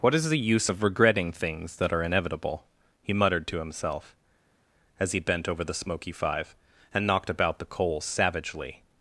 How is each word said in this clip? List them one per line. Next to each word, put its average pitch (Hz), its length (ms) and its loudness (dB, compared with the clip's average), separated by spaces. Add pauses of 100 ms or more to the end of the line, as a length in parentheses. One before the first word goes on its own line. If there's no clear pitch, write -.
"What 131 140 4
is 160 140 0
the 156 100 2
use 110 300 4
of 98 140 0
regretting 101 520 4
things 80 420 -6
that 87 180 0
are 85 80 0
inevitable?" 82 640 -2 (360)
he - 120 -4
muttered 95 340 2
to 85 120 -4
himself, 78 560 -6 (840)
as 92 140 0
he 98 60 0
bent 87 300 -2
over 85 160 -4
the 82 100 -6
smoky 85 380 -6
five, 78 420 -4 (380)
and 101 140 0
knocked 95 240 2
about 82 280 0
the 87 60 -10
coals 82 400 -2
savagely. 82 800 -2 (180)